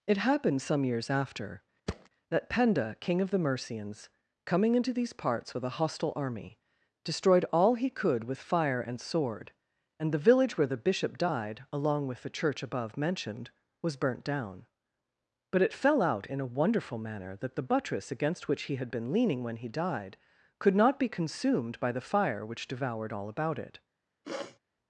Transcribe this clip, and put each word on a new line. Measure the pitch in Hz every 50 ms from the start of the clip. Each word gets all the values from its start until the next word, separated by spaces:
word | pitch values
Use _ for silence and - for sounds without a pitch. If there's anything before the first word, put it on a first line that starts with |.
| _
It | - 208
happened | 196 196 240 285 294 - 190 143 135
some | - - 156 143 135
years | 127 120 117 113 -
after, | 139 139 135 - - - 110 101 104 - _ _ _ _ _ - - - - _ _ _ _ _
that | 170 160 - _
Penda, | - 220 247 233 196 143 110 110 107 _
king | - - 175 180
of | 196 185
the | 202 190
Mercians, | 165 143 131 123 - - 120 110 104 101 104 - - - _ _ _ _ _ _ _
coming | - 190 175 208 226 233
into | 247 233 262 233
these | 247 240 233
parts | - - - 143 117 110 - -
with | - 127 113
a | 127 127
hostile | - 160 151 - - - 151 -
army, | 147 143 131 120 107 - 87 - _ _ _ _ _ _ _ _ _ _
destroyed | 170 156 - - 196 185 180 175 -
all | - 165 185 220 247
he | 226 254 262
could | _ - - 180 131 113 113
with | 117 135 -
fire | - - 180 170 160 143 131 123
and | 113 117 123 113
sword, | - - - 170 143 120 107 92 - - _ _ _ _ _ _ _ _ _ _
and | 156 160
the | 147 151
village | 147 220 254 254 262 233 -
where | - 147 120
the | 131
bishop | 120 - 190 190 - - - 123 -
died, | 170 175 156 120 107 107 110 117 131 _
along | - 143 143 151 147 147 143
with | 131 123 -
the | - 127
church | - - - 156 131 -
above | 139 113 135 127 117 107 -
mentioned, | 143 147 165 185 - - 113 104 117 120 - _ _ _ _ _ _
was | - 170 139
burnt | 135 151 135 120 -
down; | - - 143 143 120 98 92 101 117 _ _ _ _ _ _ _ _ _ _ _ _ _ _ _ _ _
but | - 185
it | 185 - -
fell | - - 269 311 262
out | 185 156 120 101 - -
in | 135 139
a | 135 123 120
wonderful | 135 151 208 233 196 - - - 110
manner | 110 110 110 104 92 95 95
that | 95 - 165 _
the | - 131 -
buttress | 240 269 - - 135 101 - -
against | 139 - 147 151 170 - - -
which | 143 - - -
he | 143
had | 127 131 120
been | 127 117 117 120
leaning | 160 226 254 208 139 123
when | 123 117 113
he | 110 123 113
died, | 110 151 170 185 151 110 101 95 - _ _ _ _ _ _ _ _ _
could | - 202 190
not | 202 214 262 269 -
be | 262 233
consumed | - - 165 147 - - - 269 262 160 117 117 117 -
by | 135 123
the | 117 123
fire | - - - 202 202 151 110 104 107
which | 107 113 - - -
devoured | 139 120 139 127 117 110 110 110
all | 113 101 101 107
about | 110 - 156 160 151 135
it. | - - - - _ _ _ _ _ _ _ _ _ - - - - - - _ _ _ _ _ _